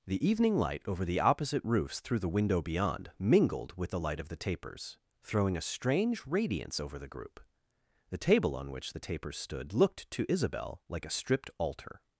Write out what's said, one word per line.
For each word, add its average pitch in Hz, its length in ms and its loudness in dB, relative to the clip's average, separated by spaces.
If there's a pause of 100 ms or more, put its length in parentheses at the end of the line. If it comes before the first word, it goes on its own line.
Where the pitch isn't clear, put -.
The 95 200 0
evening 220 300 4
light 73 300 0
over 92 180 0
the 87 140 0
opposite 139 440 2
roofs 101 360 2
through 120 200 0
the 92 80 0
window 98 340 4
beyond 82 580 -2
mingled 95 580 4
with 90 140 -4
the 92 80 -2
light 76 200 -2
of 76 120 -10
the - 60 -6
tapers, - 640 -8 (240)
throwing 98 360 2
a 80 40 -4
strange 202 640 0
radiance 143 540 -2
over 73 220 -6
the 69 80 -10
group. - 320 -12 (720)
The 90 80 -6
table 156 380 4
on 67 140 -6
which 65 240 -10
the - 80 -10
tapers - 380 -6
stood 73 340 -8
looked 147 400 2
to - 160 -2
Isabel 95 600 -2
like 82 160 -6
a 82 40 -10
stripped - 480 -2
altar. - 440 -4 (180)